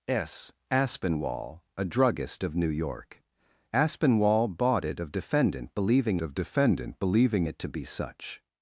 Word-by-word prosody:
S. - - -2 0.2
Aspinwall, 90 - -1 0.2
a 95 - -1
druggist 125 +5 +1
of 75 - -3
New 85 -2 +1
York. 75 -1 -6 0.5
Aspinwall 115 -5 +4
bought 115 +4 +1
it 75 +1 -4
of 85 -4 -6
defendant 60 -4 -1
believing 110 0 +2
of 80 -4 -5
defendant - - 0
believing 105 -1 +3
it 80 - -5
to - - -4
be - - -7
such. - - -7
100 Hz, 140 wpm, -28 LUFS, 80-125 Hz, 0.5 s, Aspinwall